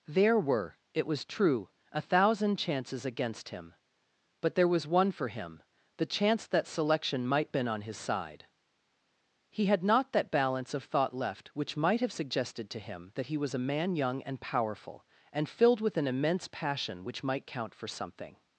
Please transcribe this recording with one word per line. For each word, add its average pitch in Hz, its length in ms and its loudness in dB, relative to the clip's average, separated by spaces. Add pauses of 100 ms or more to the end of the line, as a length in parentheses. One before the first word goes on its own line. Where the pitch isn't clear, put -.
There 202 320 4
were, 123 380 0 (180)
it 156 100 2
was 151 200 -2
true, 139 440 2 (220)
a 151 100 -2
thousand 202 560 4
chances 135 480 -4
against 117 440 -4
him, 85 260 -12 (680)
but 160 140 0
there 180 120 6
was 170 200 2
one 185 240 4
for 143 160 -4
him 90 340 -8 (360)
the 165 100 0
chance 220 400 0
that - 180 0
selection 151 600 0
might 143 240 2
been 127 160 0
on 110 140 -4
his 107 160 -8
side. 82 480 -4 (1040)
He 208 160 2
had 190 160 2
not 226 300 2
that - 180 0
balance 131 420 0
of 139 100 -4
thought 135 300 0
left 120 360 -6
which - 280 -6
might 175 220 2
have 233 140 -2
suggested 127 580 -4
to 113 100 -8
him 92 360 -12
that 127 100 -4
he 147 100 -4
was 143 180 -2
a 127 120 -2
man 160 300 -2
young 135 260 0
and 135 180 -8
powerful, 113 640 -4 (300)
and 151 160 0
filled 233 320 6
with 214 160 0
an 143 100 2
immense 147 400 0
passion 131 560 -6
which 117 200 -8
might 135 220 -4
count 113 280 -8
for - 140 -10
something. 90 500 -10 (200)